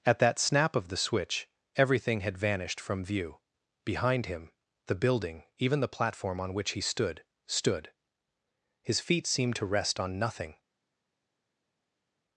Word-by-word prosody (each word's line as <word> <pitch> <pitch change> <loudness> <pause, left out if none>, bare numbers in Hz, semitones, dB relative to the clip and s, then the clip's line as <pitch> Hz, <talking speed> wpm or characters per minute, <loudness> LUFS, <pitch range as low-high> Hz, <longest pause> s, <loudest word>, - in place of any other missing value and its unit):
At 120 - +5
that 120 -2 +5
snap 145 +2 +4
of 110 -8 0
the - - -6
switch, - - 0 0.3
everything 125 -5 +4
had 105 0 -3
vanished 95 -3 -1
from 95 -3 -4
view 90 -6 -4 0.5
behind 125 -1 +1
him, 85 -3 -8 0.4
the 100 - 0
building, 95 -7 0 0.2
even 130 +3 +2
the 120 - +1
platform 100 -4 -3
on 95 +1 -5
which 105 -1 0
he - - -6
stood - - -1 0.2
stood. - - 0 0.9
His - - +1
feet 170 -2 +1
seemed 125 -3 +2
to 105 - -2
rest 100 +1 +1
on 95 0 -3
nothing. 95 -9 -4
105 Hz, 145 wpm, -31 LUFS, 95-125 Hz, 0.9 s, At